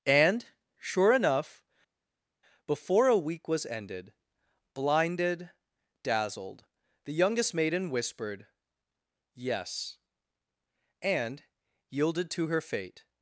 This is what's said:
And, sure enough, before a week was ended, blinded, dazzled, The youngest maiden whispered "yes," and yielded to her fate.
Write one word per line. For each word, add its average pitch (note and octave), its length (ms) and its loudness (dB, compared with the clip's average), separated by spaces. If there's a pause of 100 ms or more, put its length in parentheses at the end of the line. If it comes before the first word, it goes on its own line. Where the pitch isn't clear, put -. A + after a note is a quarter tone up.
And, D#3 400 6 (340)
sure G3 340 4
enough, D#3+ 500 0 (1000)
before F#3 420 2
a A#3+ 100 6
week E3 300 -4
was D#3+ 180 -2
ended, G#2 480 -10 (600)
blinded, E3+ 800 0 (520)
dazzled, G#2+ 640 -4 (400)
The C#3+ 80 -10
youngest G#3+ 400 0
maiden E3 380 -2
whispered G#2+ 560 -6 (880)
"yes," A#2+ 640 -6 (1040)
and C#3+ 420 -4 (480)
yielded D#3 400 0
to E3 160 -2
her D#3+ 140 -2
fate. - 440 -8 (160)